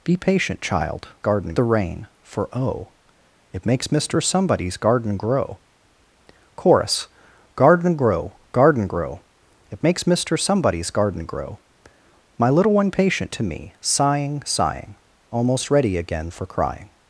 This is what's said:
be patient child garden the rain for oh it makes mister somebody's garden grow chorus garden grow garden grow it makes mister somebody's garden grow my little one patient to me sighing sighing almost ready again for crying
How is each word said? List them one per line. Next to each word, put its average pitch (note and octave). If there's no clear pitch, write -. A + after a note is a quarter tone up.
be F3
patient F#3+
child D#2
garden G2
the B2+
rain G#2+
for -
oh B2
it F#2+
makes F2+
mister -
somebody's G#2+
garden A2
grow A#2
chorus -
garden E3+
grow G#2
garden B2+
grow E2
it G#2
makes F3
mister F3
somebody's A#2
garden F#2+
grow C#2
my C3
little F#3
one G3+
patient -
to -
me D#2+
sighing C#3+
sighing -
almost B2
ready B2
again E2+
for -
crying -